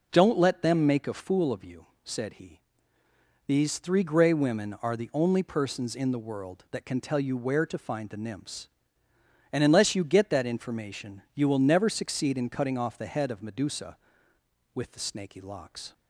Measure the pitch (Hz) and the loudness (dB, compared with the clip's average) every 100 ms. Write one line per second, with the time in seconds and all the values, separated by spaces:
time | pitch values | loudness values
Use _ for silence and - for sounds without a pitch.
0 | _ 170 202 185 180 180 160 170 147 139 | _ 6 6 6 2 2 0 2 4 2
1 | - - - 190 156 101 90 87 - _ | -2 -10 -2 0 0 -4 -8 -20 -20 _
2 | - - 104 - 90 80 _ _ _ _ | -10 -8 -8 -10 -20 -20 _ _ _ _
3 | _ _ _ _ - 139 147 - - 190 | _ _ _ _ 0 0 0 -4 0 0
4 | 175 151 165 160 135 110 104 104 117 117 | 4 4 6 4 0 -2 -6 -6 -4 -4
5 | 117 147 175 190 180 156 139 - 120 123 | -4 0 2 2 0 -2 -2 -4 -6 -2
6 | 131 123 110 104 92 92 _ 127 - 127 | -2 -2 -6 -10 -10 -14 _ -12 -4 -6
7 | - 147 139 127 120 147 160 - - 110 | -2 -2 -2 -4 0 0 0 -6 -6 -8
8 | 107 104 113 95 - - - _ _ _ | -8 -8 -8 -10 -14 -16 -16 _ _ _
9 | _ _ _ _ _ 139 147 170 214 190 | _ _ _ _ _ 2 6 6 6 2
10 | 156 185 208 139 123 117 - 113 104 95 | 4 4 4 0 0 -6 -6 -8 -8 -12
11 | 107 98 _ - 143 139 135 175 214 - | -14 -16 _ -2 2 4 6 4 2 -2
12 | - - 147 131 123 - 139 127 120 - | -6 -4 -2 -2 -4 -2 -2 -2 -4 -6
13 | 107 151 139 104 107 101 143 - 90 - | -6 -4 -4 -4 -10 -4 -4 -4 -12 -18
14 | _ _ _ _ _ _ _ - - - | _ _ _ _ _ _ _ -10 -10 -8
15 | - 107 98 95 95 98 78 - - _ | -10 -10 -14 -16 -14 -16 -16 -18 -18 _